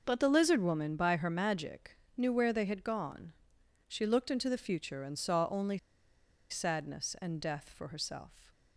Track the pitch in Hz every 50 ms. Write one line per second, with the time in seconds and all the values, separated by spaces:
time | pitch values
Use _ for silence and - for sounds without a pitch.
0 | _ - 247 240 294 277 277 320 330 311 339 240 185 175 165 156 151 151 156 151
1 | 175 175 175 156 160 175 165 175 196 214 208 165 151 - 71 - _ - - _
2 | _ _ _ - 247 254 240 240 240 233 220 220 208 190 208 185 - 226 220 214
3 | 165 143 - - - 165 - _ _ _ _ _ _ _ _ _ _ _ - -
4 | 220 214 226 254 - - 277 247 - 262 247 240 - - 185 160 - - 139 135
5 | 135 139 147 - - - 175 165 165 - - 196 196 202 202 185 _ _ _ _
6 | _ _ _ _ _ _ _ _ _ _ - - - 175 160 156 143 135 139 147
7 | - - - - 190 175 165 151 - 160 147 143 - - - - 165 151 175 -
8 | - - 147 135 - - - - - - _ _ _ _ _